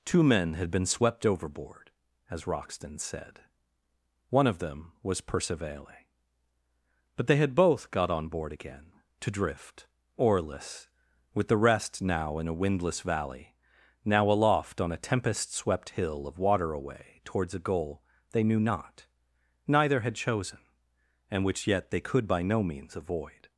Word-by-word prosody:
Two 175 -2 +5
men 95 - +5
had 85 0 -4
been 95 0 +1
swept 115 +5 +2
overboard, 80 -6 -3 0.4
as - - -9
Roxton - - -7
said - - -8 0.9
one 135 +1 +6
of 105 -9 0
them 85 0 -9
was 95 -1 -1
Percivale 75 -7 -6 1.1
but - - -2
they 155 - +7
had 145 -2 +3
both 165 - +5
got 90 -2 +1
on 80 -2 -2
board 80 -2 -6
again, 75 +2 -15 0.3
to - - -4
drift, - - -5 0.3
oarless, 85 -10 0 0.5
with 105 -1 -1
the 115 - +5
rest 110 -3 +3
now 80 -4 -1
in 80 +1 -4
a 80 - -3
windless 90 -2 -1
valley 75 -7 -5 0.5
now 105 0 +5
aloft 105 -2 +3
on 85 -2 -2
a 80 - -9
tempest 120 -4 -1
swept - - -1
hill 70 -2 -4
of 70 - -12
water 95 -4 +2
away 70 -2 -12
towards 95 -1 -3
a - - -4
goal 80 -5 -3 0.3
they 115 - +2
knew 110 0 +3
not, 115 - -3 0.6
neither 145 -2 +5
had 115 -1 -3
chosen, 105 -5 -3 0.7
and 95 - 0
which 95 -1 -1
yet - - +1
they - - -1
could 130 -5 0
by 90 -3 +1
no 110 +4 +2
means 75 -7 -7
avoid. - - -8
95 Hz, 155 wpm, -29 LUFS, 80-110 Hz, 1.1 s, they